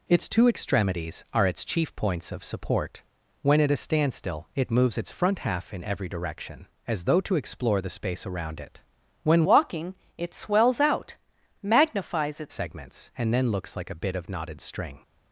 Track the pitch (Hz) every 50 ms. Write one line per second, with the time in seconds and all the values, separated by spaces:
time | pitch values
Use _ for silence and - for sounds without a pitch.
0 | _ - 175 170 - - - 226 240 247 - - - - - 117 101 95 87 85
1 | 82 82 - - - _ - 117 101 95 90 - - - - 165 165 - _ -
2 | - 101 90 85 - - 95 87 - - - 101 - - 127 98 76 - - -
3 | _ _ _ _ _ _ _ _ - 139 147 156 151 135 143 - - - 160 156
4 | 147 139 - - - 92 80 76 - _ _ 139 131 - 120 123 127 123 - 123
5 | - - - - 175 190 202 - - 113 92 87 - - 110 90 78 104 101 -
6 | 98 85 90 85 87 80 78 - - - 78 67 - _ _ _ _ - 117 92
7 | 87 113 147 190 - - - 147 - - - _ 127 117 104 98 90 92 - -
8 | - 98 90 - - 98 90 87 82 80 78 76 71 - _ - _ _ _ _
9 | _ _ _ _ _ 151 165 170 160 175 214 277 - - - 156 165 180 185 _
10 | _ _ _ - 175 170 - - - - 208 208 226 247 247 - 285 302 254 -
11 | - - - _ _ _ _ _ _ _ _ _ - 202 220 254 320 302 - 208
12 | 180 - - 165 147 151 147 - 151 - - - 90 82 - 78 71 - - -
13 | - - _ - 117 110 113 127 131 120 104 95 - - - 98 87 - 85 78
14 | - 98 87 92 82 - 95 85 82 82 78 73 - - - - 87 73 67 -
15 | _ _ _ _ _ _